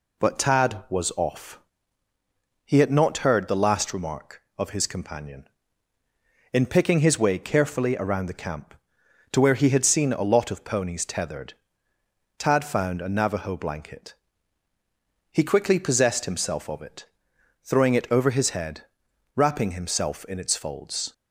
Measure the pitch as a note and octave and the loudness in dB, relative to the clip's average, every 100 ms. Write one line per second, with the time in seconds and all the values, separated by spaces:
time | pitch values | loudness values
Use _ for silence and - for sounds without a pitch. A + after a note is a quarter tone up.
0 | _ _ G2 - C#3 C3+ B2+ G2+ - F#2 | _ _ 0 2 2 4 2 -2 -4 -2
1 | F2 - D#2+ - - - _ _ _ _ | -2 -2 -4 -6 -20 -20 _ _ _ _
2 | _ _ _ _ _ _ _ C#3+ C#3+ C#3+ | _ _ _ _ _ _ _ 4 6 4
3 | D#3 - C#3 A2+ F#2 G2 G#2 G#2 - G2 | 2 2 2 2 2 0 2 0 -2 -6
4 | D#2+ D2 _ - _ - G2+ G2+ - F#2 | -8 -10 _ -20 _ -10 -8 -4 -6 -6
5 | E2 D2+ D2 C2+ - _ _ _ _ _ | -10 -12 -12 -16 -20 _ _ _ _ _
6 | _ _ _ _ _ B2 B2 F3+ F3 E3+ | _ _ _ _ _ 0 4 2 4 4
7 | D#3 D3+ G#3+ F#3 - D#3 C#3+ - B2 B2+ | 4 4 2 2 0 2 2 0 -2 -2
8 | G2 F#2+ F2+ - F#2 D2+ - - _ _ | -2 -2 -4 -8 -8 -10 -12 -20 _ _
9 | _ _ _ - C3+ C3 C#3+ C3 - - | _ _ _ 4 4 4 4 4 2 2
10 | C#3+ A#2+ G2+ A#2+ - G2 - G#2 F2+ E2+ | 0 -2 2 2 2 -10 -6 -4 -4 -6
11 | - - D#2+ C#2+ C2 - _ _ _ _ | -6 -6 -6 -10 -14 -20 _ _ _ _
12 | _ _ _ _ D3+ D3 - G#2+ F#2 F2+ | _ _ _ _ 0 2 0 -2 -2 -4
13 | F2+ G2+ G#2+ G2 - F2+ E2 D2+ - - | -4 0 0 -2 -6 -6 -6 -8 -12 -18
14 | - - _ _ _ _ _ _ _ _ | -20 -20 _ _ _ _ _ _ _ _
15 | _ _ _ - D3+ G3+ G3+ F#3 E3 B2+ | _ _ _ -2 2 2 4 0 2 2
16 | B2 - - F2 - D#2 - D2+ D2+ - | 2 2 -6 -6 -4 -6 -6 -10 -12 -18
17 | - _ _ _ _ _ - B2+ C3 B2 | -20 _ _ _ _ _ -2 2 4 2
18 | - A#2+ C3 B2+ B2+ F#2+ D#2+ D2+ _ _ | 2 2 2 0 -2 -4 -8 -12 _ _
19 | _ _ _ - D3 D3 G#2 F2+ F2+ - | _ _ _ 0 2 2 -4 -4 -6 -4
20 | E2 D2 - F#2 F2 - D#2 C#2 - - | -4 -6 -12 -10 -6 -6 -6 -12 -10 -8
21 | - _ _ | -8 _ _